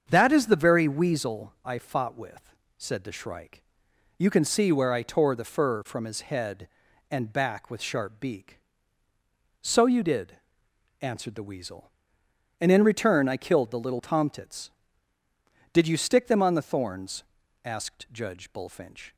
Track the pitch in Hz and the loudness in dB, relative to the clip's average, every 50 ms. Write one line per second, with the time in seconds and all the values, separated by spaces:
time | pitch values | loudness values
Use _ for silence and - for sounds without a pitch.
0 | _ - 165 175 220 262 302 302 233 220 214 151 147 170 170 170 160 147 139 147 | _ 2 4 4 6 6 4 2 4 4 2 4 6 4 6 6 4 0 0 0
1 | 180 180 165 143 - 123 110 104 107 101 _ _ _ 123 123 120 - - - 143 | 0 0 0 0 -2 -6 -6 -8 -12 -16 _ _ _ -10 -10 -10 -10 -6 -4 -4
2 | 127 117 117 117 110 - - - _ _ _ _ _ _ _ _ - - 127 104 | -4 -4 -8 -12 -16 -16 -18 -20 _ _ _ _ _ _ _ _ -8 -8 -8 -8
3 | 95 104 - - - 113 87 85 80 _ - _ _ _ _ _ _ _ _ _ | -8 -12 -16 -12 -12 -12 -12 -12 -14 _ -20 _ _ _ _ _ _ _ _ _
4 | _ _ _ _ 170 208 - 185 147 - - - 208 190 156 139 131 127 123 120 | _ _ _ _ 0 4 4 4 2 4 0 0 2 2 2 2 2 0 0 -2
5 | 117 - - 170 156 143 131 117 113 - - - 147 135 117 107 101 - - 123 | -4 -2 0 2 2 2 2 -2 -8 -8 -4 -2 -2 0 -2 -4 -8 -10 -10 -8
6 | 113 113 107 - - - 151 127 113 104 98 92 - _ _ _ _ _ _ _ | -8 -8 -10 -12 -10 -6 -6 -6 -6 -6 -10 -12 -18 _ _ _ _ _ _ _
7 | _ _ 147 135 117 107 107 143 139 123 107 101 - _ 120 110 - - - 123 | _ _ -6 -6 -6 -4 -2 -2 -2 -2 -4 -10 -12 _ -12 -10 -8 -6 -6 -6
8 | 104 95 107 104 - 131 110 92 _ - - _ _ _ _ _ _ _ _ _ | -6 -6 -10 _ -8 -8 -8 -10 _ -20 -20 _ _ _ _ _ _ _ _ _
9 | _ _ _ _ _ _ _ _ _ _ _ _ - - - 240 233 262 247 247 | _ _ _ _ _ _ _ _ _ _ _ _ -8 0 4 4 4 4 4 2
10 | 202 170 139 110 87 - - _ _ _ _ _ _ _ _ _ _ _ _ _ | 0 0 -2 -2 -4 -12 -20 _ _ _ _ _ _ _ _ _ _ _ _ _
11 | - 131 117 - - 120 101 110 101 101 98 92 87 - 92 90 _ _ _ _ | -8 -8 -8 -8 -12 -12 -12 -12 -14 -14 -14 -14 -14 -16 -16 -18 _ _ _ _
12 | _ _ _ _ _ _ _ _ _ _ _ _ 170 175 185 196 214 220 202 - | _ _ _ _ _ _ _ _ _ _ _ _ 4 6 8 8 8 6 4 4
13 | - 226 190 147 135 131 131 127 - - 180 151 123 110 127 120 113 131 127 120 | 2 2 4 4 2 2 -2 -4 0 2 2 2 2 0 -4 -6 -6 -4 -6 -6
14 | - - 165 156 151 143 - - 95 _ - - - - _ _ _ _ _ _ | -4 -2 0 0 0 0 -4 -10 -16 _ -16 -16 -16 -18 _ _ _ _ _ _
15 | _ _ _ _ _ _ _ _ _ _ _ _ _ _ _ 170 165 160 165 - | _ _ _ _ _ _ _ _ _ _ _ _ _ _ _ 2 4 4 -2 -2
16 | - - - 247 247 - 233 208 190 180 175 156 - - - 143 123 101 92 95 | 0 2 2 2 4 4 2 2 4 2 2 0 -2 -2 -4 -4 -4 -4 -6 -10
17 | 95 95 - - _ _ _ _ _ _ _ _ _ 123 113 107 - - _ _ | -12 -12 -14 -16 _ _ _ _ _ _ _ _ _ -10 -8 -8 -10 -12 _ _
18 | - _ 123 110 117 98 90 90 92 - _ 104 90 87 - - 92 90 - - | -20 _ -12 -10 -10 -10 -10 -12 -18 -16 _ -12 -12 -12 -14 -16 -18 -18 -18 -20
19 | - - _ | -20 -20 _